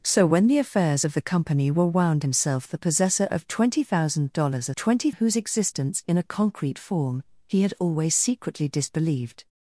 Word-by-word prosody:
So, 200 -5 +5
when 170 +6 +5
the 280 +4 +4
affairs 175 - +1
of 160 -2 -2
the 155 - -1
Company 150 -5 0
were 175 +4 +3
wound 170 -4 +1
himself 135 -1 0
the 165 - -8
possessor 185 +4 +2
of 170 0 -4
twenty 245 +9 +1
thousand 155 - -1
dollars 140 -5 -2
a 135 - -5
twenty 240 - +1
whose 225 -4 0
existence 195 - -1
in 170 - +2
a 175 - +1
concrete 195 -8 -3
form 135 -8 -4 0.2
he 195 -1 +1
had 200 +2 0
always 160 -2 +1
secretly 245 -11 0
disbelieved. 145 -3 -3
165 Hz, 180 wpm, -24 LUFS, 145-200 Hz, 0.2 s, So